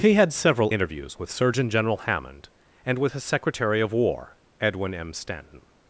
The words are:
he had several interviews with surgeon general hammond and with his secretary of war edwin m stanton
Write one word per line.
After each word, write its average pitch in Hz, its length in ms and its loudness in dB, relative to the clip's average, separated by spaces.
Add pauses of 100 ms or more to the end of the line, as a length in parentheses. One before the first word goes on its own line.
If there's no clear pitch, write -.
he 214 140 6
had 190 180 4
several 117 400 2
interviews 80 480 -4
with - 140 -10
surgeon 127 380 2
general 110 260 0
hammond 71 540 -6 (340)
and 127 140 -2
with 135 160 -2
his 135 100 -10
secretary 110 560 -2
of 110 140 0
war 82 420 0 (240)
edwin 95 340 -2
m 82 200 -10
stanton 73 480 -12 (280)